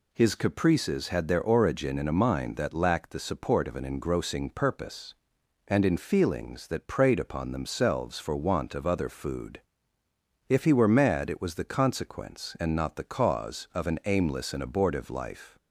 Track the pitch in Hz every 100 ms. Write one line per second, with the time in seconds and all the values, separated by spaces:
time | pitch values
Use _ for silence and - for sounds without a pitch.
0 | _ - 117 - 104 - 165 156 - 69
1 | - 87 82 87 - 117 98 69 71 69
2 | 73 85 120 78 60 57 73 80 90 82
3 | - - - - - 110 - 65 65 69
4 | 82 87 - 67 69 - 139 - - -
5 | - - _ _ _ _ _ 101 95 87
6 | - 196 147 64 60 62 - 82 - -
7 | 135 98 67 67 65 67 65 - 120 65
8 | 62 - - 71 82 90 62 71 78 87
9 | 65 - 76 64 55 - _ _ _ _
10 | _ _ _ _ _ 131 160 131 107 120
11 | 135 73 71 80 87 82 - - 131 -
12 | - - - - - - 82 80 78 -
13 | - - 113 58 55 - - 90 82 82
14 | 104 98 82 65 - 69 64 82 95 71
15 | 58 65 57 50 - _ _